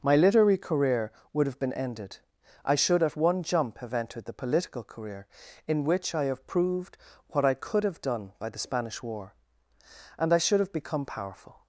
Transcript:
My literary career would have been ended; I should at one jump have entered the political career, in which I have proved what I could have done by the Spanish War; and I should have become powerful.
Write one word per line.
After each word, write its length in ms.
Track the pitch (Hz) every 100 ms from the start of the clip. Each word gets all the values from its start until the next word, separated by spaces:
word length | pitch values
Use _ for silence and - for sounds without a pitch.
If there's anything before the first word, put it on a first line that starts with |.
My 120 | 139
literary 420 | 147 180 220 208 190
career 540 | - 147 139 123 107 _ _
would 140 | 151
have 140 | 139 127
been 140 | 131
ended; 440 | - 131 113 98 - _ _ _ -
I 80 | -
should 300 | 143 - 175
at 120 | 160
one 280 | 147 160 185
jump 360 | 165 170 127 -
have 140 | 117
entered 320 | 120 117 120
the 80 | 110
political 500 | 110 123 156 - 127
career, 440 | - - 107 98 - - - - -
in 160 | 151
which 300 | 143 185 -
I 100 | 160
have 220 | 139 127 -
proved 500 | 180 180 180 180 - - - _
what 160 | 147
I 80 | 135
could 320 | 131 - -
have 160 | 101 -
done 320 | 135 117 98 _
by 100 | 110
the 160 | 95
Spanish 380 | - 127 117 -
War; 320 | 117 107 98 _ _ _ _ _ - - - -
and 140 | 165
I 60 | 170
should 220 | - 202
have 120 | 196
become 320 | 160 - 147
powerful. 540 | 139 - 98 95 - -